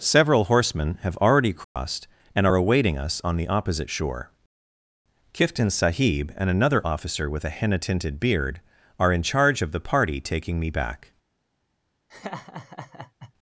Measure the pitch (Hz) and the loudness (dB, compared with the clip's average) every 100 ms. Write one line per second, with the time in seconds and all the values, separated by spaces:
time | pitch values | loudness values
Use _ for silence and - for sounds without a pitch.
0 | - 147 151 131 101 120 117 82 76 87 | 4 4 6 4 4 4 2 -2 -2 -2
1 | 95 85 104 143 117 87 - 67 65 - | -6 2 4 4 2 -4 -12 -10 -8 -10
2 | - _ _ - 98 92 90 131 110 69 | -14 _ _ 2 4 4 4 4 2 0
3 | 73 - 87 85 80 101 95 80 69 - | -4 -4 -2 -2 0 -2 -2 -4 -6 -4
4 | 76 62 - _ _ _ _ _ _ _ | -4 -6 -12 _ _ _ _ _ _ _
5 | _ _ _ - 170 - 107 - 87 85 | _ _ _ 0 0 2 0 2 0 2
6 | 120 71 73 - 95 92 131 131 82 78 | 2 2 -4 -4 0 2 2 2 0 -4
7 | 87 - 73 76 76 - 110 92 - 92 | -6 -4 -4 -4 -6 -4 -2 -2 -2 -2
8 | 82 71 123 92 69 - _ _ _ - | -4 -2 0 0 -2 -8 _ _ _ 0
9 | 90 87 82 135 143 131 80 82 - 139 | 2 2 0 2 2 2 -4 -4 -2 0
10 | 98 69 - 80 82 85 80 76 60 - | 0 -2 -4 -6 -4 -4 -2 -4 -6 -8
11 | - _ _ _ _ _ _ _ _ _ | -20 _ _ _ _ _ _ _ _ _
12 | _ - 208 190 - - - - - - | _ -18 -14 -14 -14 -18 -16 -18 -18 -18
13 | - _ - _ | -20 _ -20 _